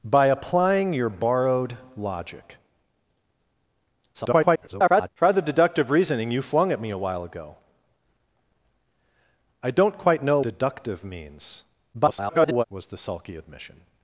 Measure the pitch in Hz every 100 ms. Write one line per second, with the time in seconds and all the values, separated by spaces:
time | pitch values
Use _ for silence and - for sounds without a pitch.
0 | 110 139 135 135 - 175 185 196 190 147
1 | 117 95 113 127 131 127 127 117 - -
2 | 104 90 87 - - - _ _ _ _
3 | _ _ _ _ _ _ _ _ _ _
4 | _ - 113 160 156 165 - 98 180 185
5 | 185 _ 175 196 151 143 175 170 127 147
6 | 185 127 117 123 131 151 185 131 110 95
7 | 95 90 87 87 76 - _ _ _ _
8 | _ _ _ _ _ _ _ _ _ _
9 | _ _ _ _ _ _ 127 127 202 202
10 | 180 165 139 147 127 104 135 - 120 92
11 | 98 90 76 73 - - _ _ _ 117
12 | 147 - 101 160 160 120 117 98 - 98
13 | - 87 - 82 78 69 - 65 90 _